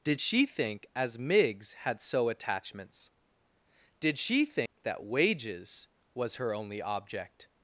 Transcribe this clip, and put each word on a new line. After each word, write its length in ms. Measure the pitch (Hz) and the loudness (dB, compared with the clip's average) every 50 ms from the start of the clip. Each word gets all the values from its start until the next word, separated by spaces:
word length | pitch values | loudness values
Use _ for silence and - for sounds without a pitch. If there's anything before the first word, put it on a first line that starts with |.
| _ | _
Did 160 | 147 147 143 | 0 0 2
she 280 | - - - 240 277 | 2 2 4 4 4
think 400 | 269 - - 131 107 107 101 - _ _ | 4 2 -2 -2 -2 -2 -6 -12 _ _
as 240 | 123 131 123 113 117 | -2 -2 -2 -2 -6
Miggs 540 | 127 147 185 214 175 117 104 98 104 - - | -2 4 4 6 4 4 0 -6 -10 -12 -12
had 280 | - - 135 117 - | -4 -4 -4 -4 -2
so 280 | - - - 131 120 117 | -4 0 2 2 2 2
attachments! 800 | 110 _ - - 101 95 - - - 101 95 - - - - - _ _ _ _ _ _ _ _ _ _ _ _ _ _ _ _ _ _ | 0 _ -4 -4 -4 -4 -6 -10 -12 -12 -14 -14 -16 -20 -20 -20 _ _ _ _ _ _ _ _ _ _ _ _ _ _ _ _ _ _
Did 180 | - 156 147 | 2 2 2
she 280 | 139 - - - 277 302 | 4 2 4 4 4 4
think 360 | 294 - - 117 - _ _ | 2 2 -2 -2 -2 _ _
that 220 | _ 113 95 - | _ -6 -6 -6
wages 880 | - 104 117 135 165 214 214 151 113 110 92 87 92 - - - - _ _ _ _ _ _ | -6 0 4 4 4 4 4 0 -4 -6 -8 -8 -10 -10 -12 -12 -12 _ _ _ _ _ _
was 240 | 123 123 113 - - | -4 -2 -2 -2 -2
her 160 | 127 117 104 | -2 -2 -2
only 280 | 107 107 101 104 104 | -4 -4 -6 -6 -6
object! 680 | 80 101 104 101 101 - - 98 90 - _ _ - _ _ _ | -4 -4 -4 -4 -6 -6 -10 -10 -10 -10 _ _ -20 _ _ _